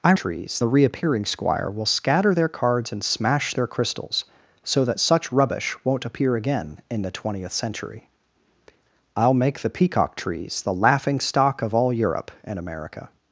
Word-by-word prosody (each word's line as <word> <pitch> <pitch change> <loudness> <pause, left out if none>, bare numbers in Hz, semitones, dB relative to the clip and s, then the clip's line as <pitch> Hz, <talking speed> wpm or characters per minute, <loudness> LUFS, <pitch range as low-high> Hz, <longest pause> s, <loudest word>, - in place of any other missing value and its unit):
I 180 - +7
trees 90 - -3
the 120 - +2
Reappearing 140 -2 +2
Squire - - -1
will 110 +1 -6
scatter 195 - +3
their 165 -1 +2
cards 120 -5 -1
and 105 - -7
smash 145 +2 +1
their 125 -2 0
crystals, 120 0 -2 0.4
so 135 -2 +2
that 120 - -2
such 165 -5 +3
rubbish 135 +1 +1
won't 130 -1 0
appear 125 +1 0
again 110 - -4
in 115 -3 -3
the 95 -1 -5
twentieth 95 -3 -7
century. 115 -3 -6 1.1
I'll 125 +4 +5
make 130 +2 +1
the - - -2
peacock 180 -1 +1
trees - - -5
the 100 - -2
laughing 135 +7 +3
stock 135 -1 +2
of 110 -1 -2
all 125 +2 +3
Europe 115 -2 -1
and 105 -3 -7
America." 80 -3 -11
120 Hz, 165 wpm, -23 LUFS, 110-140 Hz, 1.1 s, I